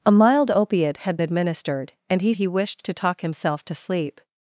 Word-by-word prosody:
A 210 - +6
mild 240 +7 +7
opiate 195 -8 +2
had 185 -3 -4
administered, 165 -5 -2 0.2
and 185 0 +2
he 220 +4 +2
he 200 -1 -1
wished 190 +2 -2
to 195 - -4
talk 180 +1 -2
himself 155 -2 -3
to 170 - -6
sleep. 160 -2 -4
180 Hz, 190 wpm, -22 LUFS, 160-200 Hz, 0.2 s, mild